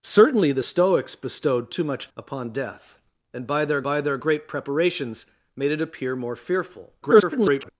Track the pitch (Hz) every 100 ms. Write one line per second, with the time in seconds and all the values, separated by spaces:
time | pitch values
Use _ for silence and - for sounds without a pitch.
0 | - - 254 254 156 131 123 - 185 165
1 | 123 - 127 - 147 123 120 - 156 131
2 | - - - 135 117 117 120 92 - -
3 | _ _ _ 123 123 147 147 143 135 147
4 | 143 135 151 151 - 143 143 143 175 175
5 | 127 110 - _ _ - 139 151 156 -
6 | 127 127 120 120 - 185 160 - 90 _
7 | - 220 185 277 202 139 -